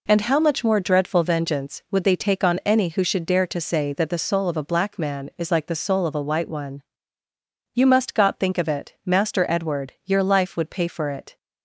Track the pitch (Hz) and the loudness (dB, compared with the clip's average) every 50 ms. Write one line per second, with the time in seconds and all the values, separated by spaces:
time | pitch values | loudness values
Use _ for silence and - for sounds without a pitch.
0 | _ - 214 214 208 - 269 302 320 311 277 - - 220 220 208 180 - 185 185 | _ 2 2 2 4 2 2 4 4 2 2 2 0 0 0 0 2 2 2 2
1 | 185 - - 180 165 165 170 165 165 - 156 139 139 139 - - _ _ - 190 | 2 2 0 0 2 2 0 0 0 0 -2 -4 -4 -8 -12 -16 _ _ -2 0
2 | 175 196 185 - - 208 196 - - 180 170 - _ 196 220 226 190 170 - 190 | 2 2 0 2 0 -2 0 2 2 0 0 0 _ 2 2 2 2 0 0 -2
3 | 185 - - 180 165 - 180 185 185 175 - 175 - - - 156 147 143 143 - | -2 0 -2 -4 -2 0 0 0 0 0 -4 -6 -4 -2 -2 0 0 -2 0 -2
4 | 165 147 175 170 - - 208 196 196 180 160 160 147 - 170 170 190 208 _ - | -2 -2 -2 -4 -2 -2 -2 0 0 0 -2 -4 -4 0 0 0 0 -2 _ -6
5 | 160 147 143 139 135 - _ - 170 - 170 160 - - 170 - - - 190 190 | -4 -4 -4 -6 -10 -12 _ -8 -2 0 0 -2 0 -2 -6 -6 -2 -2 0 0
6 | 180 156 143 147 143 143 151 160 170 - 160 147 143 139 139 143 _ _ _ _ | 0 -2 -2 -4 -2 -2 -2 -2 -2 -4 -6 -6 -6 -8 -10 -12 _ _ _ _
7 | _ _ _ _ _ _ _ _ _ _ _ _ _ _ _ 240 262 269 262 262 | _ _ _ _ _ _ _ _ _ _ _ _ _ _ _ 2 4 4 4 4
8 | 247 - _ - 202 196 - _ 196 185 185 - 160 160 147 143 - - _ _ | 2 0 _ 2 2 2 2 _ -2 -2 0 -2 -2 -2 -2 -4 -6 -12 _ _
9 | _ 180 180 190 214 - - 202 170 - 165 170 165 160 147 143 139 135 _ _ | _ 0 2 2 2 0 0 -2 0 0 0 -2 -2 -4 -4 -4 -6 -8 _ _
10 | _ - 190 196 190 190 196 196 185 - - 170 160 - - - 175 170 - - | _ 0 0 2 2 2 2 2 2 0 -2 -4 -4 -4 -2 -4 -4 -4 -2 -4
11 | 151 147 139 135 - - - _ _ _ _ _ | -4 -4 -4 -6 -10 -16 -20 _ _ _ _ _